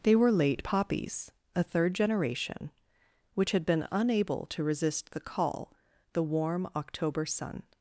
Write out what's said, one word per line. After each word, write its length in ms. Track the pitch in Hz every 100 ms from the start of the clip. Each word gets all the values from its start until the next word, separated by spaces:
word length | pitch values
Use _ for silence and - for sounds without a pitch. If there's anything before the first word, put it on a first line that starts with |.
They 120 | 220
were 160 | 226 240
late 340 | 202 143 -
poppies, 680 | - 196 202 - - - - _ _
a 80 | 180
third 300 | 170 170 175
generation, 760 | 180 214 214 131 131 - - 151 _ _ _ _ _ _
which 180 | - 190
had 140 | 190
been 220 | 160 165 -
unable 540 | 196 240 220 185 143 -
to 160 | -
resist 480 | 151 147 160 - -
the 80 | 156
call 540 | - - 160 - - _ _ _ _
the 100 | 170
warm 440 | 160 160 160 175 185
October 500 | 156 147 - 156 147
sun. 380 | 156 - 131 - - _